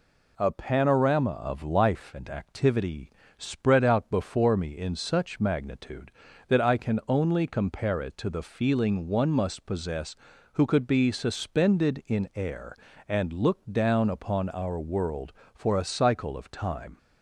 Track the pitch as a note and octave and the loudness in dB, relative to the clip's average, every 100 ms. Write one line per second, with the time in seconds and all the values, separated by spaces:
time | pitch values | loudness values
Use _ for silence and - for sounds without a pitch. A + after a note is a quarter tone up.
0 | _ _ _ - G2+ - - B2+ C#3+ C3+ | _ _ _ -2 -2 -2 -2 2 4 4
1 | C3+ D3+ A#2+ A1+ A#1+ C#2+ D2+ F2 A2 - | 4 2 0 -2 -6 -6 0 4 4 2
2 | - C#2+ B1+ D2 - - C3+ A#2 F#2+ D2+ | -8 -14 -10 -12 -12 0 2 2 -2 -6
3 | - _ _ _ - - C3 C3 B2 A2+ | -14 _ _ _ -16 -2 4 6 6 2
4 | - G2 - A#2+ A#2 G#2+ D#2+ D2 F2+ F2 | 2 -2 -2 2 4 4 0 -4 -4 -4
5 | - - F3 - G#2 E2 C2+ B1 - B1+ | -2 -2 -4 -2 -2 -2 -6 -14 -12 -14
6 | D2 _ - - - B2+ A#2 B2 - A2 | -14 _ -20 -20 0 2 4 0 0 -2
7 | - C3+ E3 E3+ E3 - F#2+ - A2 F2 | 2 2 2 0 0 0 -2 -2 -2 -2
8 | C2+ - G2+ E2 - - B2+ C3+ A2 G2 | -4 -6 -6 -6 -8 -2 0 2 2 0
9 | E2+ G#2 C#3+ C#3+ F#2+ - - F#2 E2 D#2+ | 0 0 2 2 0 -4 -6 -6 -4 -6
10 | D#2 - - - _ - C#3 D3 B2 C3+ | -6 -14 -20 -20 _ 0 2 2 2 2
11 | B2+ - A#2+ - - D3+ F#3 F#3+ D#3 C3+ | 2 0 -6 -6 -4 2 2 4 0 -2
12 | - A2 F#2+ - F#2 B1 A#1+ - - - | -2 -2 -2 -4 -6 -6 -12 -16 -20 -20
13 | - G#2 F2 E2+ C3 F#3+ - G#2 A2+ A2+ | -4 -2 -2 0 0 -2 -4 0 2 2
14 | A2 F#2 - G2 F#2 F2+ F#2 F2 D#2 F#2+ | 2 -2 -2 -2 -2 -4 -4 -4 -4 -2
15 | F2 D2 C2+ - - _ A2+ G2 F2 - | -2 -4 -10 -16 -20 _ 0 0 -2 2
16 | B2+ A2+ D2+ C2 - - G2+ C#2+ C2+ - | 2 2 -6 -10 -12 -8 -6 -6 -10 -20
17 | _ _ | _ _